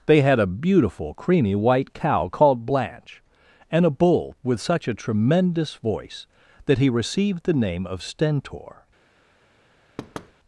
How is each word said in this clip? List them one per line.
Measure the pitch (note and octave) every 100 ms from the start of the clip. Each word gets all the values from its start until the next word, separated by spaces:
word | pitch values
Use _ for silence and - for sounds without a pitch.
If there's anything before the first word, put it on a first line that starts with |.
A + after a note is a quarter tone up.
| -
They | D3+
had | C#3 B2+
a | G2
beautiful | F#2+ E3+ G3 A#2 - D2+
creamy | - - F3+ G#2
white | G2+ A2+ B2+ -
cow | - D#3 G#2 F2+
called | - D3 B2
Blanche, | A2+ C3+ A2+ A#2 - - _ _ _ _ _
and | D#3+
a | F3
bull | C#3 F3 C#3 C#2 -
with | B2 A#2+
such | - E3+ -
a |
tremendous | G#2 - G#2+ A#2 F3 F#3 E3 D3+
voice, | - A2+ E2 - - - _ _ _
that | - B2+
he | C#3
received | A#2 A2 - G3+ F3
the | -
name | D3+ G#2 F2
of | F#2 F#2
Stentor. | - - D3+ D3 - - - - _ _ _ _ _ _ _ _ _ _ _ - - - - _